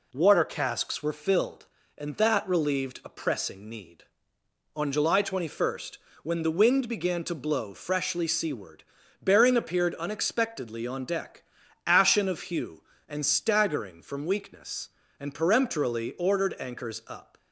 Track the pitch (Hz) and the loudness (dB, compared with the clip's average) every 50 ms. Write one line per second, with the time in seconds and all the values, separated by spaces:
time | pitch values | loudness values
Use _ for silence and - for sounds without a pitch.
0 | _ _ - 127 165 196 202 180 151 - - - 143 123 117 113 - - - - | _ _ -2 4 6 6 8 6 4 0 -2 -4 -2 -2 -2 -4 -6 -6 -8 -4
1 | - 151 143 - - 190 196 175 123 95 - - - _ _ _ _ _ _ - | -4 -4 -4 -2 0 2 2 2 2 -2 -8 -14 -20 _ _ _ _ _ _ -10
2 | 147 147 151 - 214 226 220 202 - 190 180 170 151 147 143 135 135 131 120 - | -8 -8 0 2 2 4 4 2 2 2 2 2 2 2 0 0 -2 -4 -8 -12
3 | _ - _ - - 170 147 - - - 101 98 104 110 117 110 90 82 85 - | _ -18 _ -4 -2 -2 0 0 -4 -8 -8 -10 -10 -10 -10 -10 -12 -14 -20 -20
4 | - _ _ _ _ _ _ _ _ _ _ _ _ _ _ 151 151 143 131 147 | -20 _ _ _ _ _ _ _ _ _ _ _ _ _ _ -4 -2 0 2 2
5 | 147 160 175 202 202 - 190 185 175 151 - - 175 127 101 - - - - - | 2 4 2 2 2 0 -2 -4 -4 -4 -2 0 0 0 0 -4 -12 -14 -16 -18
6 | _ - - - _ 156 170 170 156 160 160 175 208 240 262 269 254 202 233 175 | _ -20 -20 -10 _ -4 -2 0 0 0 4 6 6 6 6 2 0 -2 -4 -2
7 | 151 180 175 170 143 - 175 151 123 151 151 131 113 101 - - - - 185 185 | -2 -2 -2 -2 -2 -4 -6 -4 0 0 0 0 -2 -4 -10 -12 -4 -2 -2 0
8 | 175 - - 175 170 160 - - - 160 135 107 95 80 78 - - _ _ _ | 0 -2 -2 -2 -2 -2 -2 -2 -2 -4 -4 -6 -10 -14 -18 -20 -20 _ _ _
9 | _ _ _ _ - 185 190 208 240 254 254 240 - - 175 180 175 175 175 170 | _ _ _ _ 2 4 6 6 6 6 4 2 0 0 0 0 0 0 -2 -4
10 | 165 185 214 214 - - - - 226 226 226 - 123 110 113 117 117 123 127 131 | -6 -6 -4 -4 -6 -4 0 -2 -2 -2 -2 -10 -10 -8 -6 -6 -4 -4 -4 -6
11 | 131 127 170 156 - - - - _ _ _ _ - _ - _ _ - 175 185 | -4 -4 -4 -4 -4 -8 -16 -20 _ _ _ _ -20 _ -20 _ _ 4 6 6
12 | 190 - - 208 196 190 180 - - - 175 156 123 92 82 78 _ _ _ _ | 6 6 4 2 2 0 -2 -4 -6 -4 -4 -4 -4 -4 -10 -18 _ _ _ _
13 | _ _ 147 151 143 - - - - - 208 214 214 190 151 127 104 95 85 82 | _ _ -6 -4 -2 -2 -2 0 0 2 2 2 2 2 0 -4 -4 -6 -12 -18
14 | - - 147 139 147 165 196 208 - - - 85 - - - - - - _ _ | -12 -10 -8 -6 -2 -2 -2 -4 -4 -12 -20 -18 -14 -12 -10 -10 -12 -14 _ _
15 | _ _ _ _ 139 147 143 - 165 175 208 262 277 - - 156 143 123 117 117 | _ _ _ _ -10 -8 -2 0 2 4 4 4 2 2 0 -2 0 0 0 -2
16 | 117 123 - - 175 190 202 190 196 190 - - 139 127 123 - 127 113 107 - | -4 -4 -4 -2 0 2 2 2 0 -2 -2 -4 -8 -8 -8 -8 -8 -8 -8 -8
17 | - - 120 90 - _ _ _ _ _ | -12 -12 -14 -14 -14 _ _ _ _ _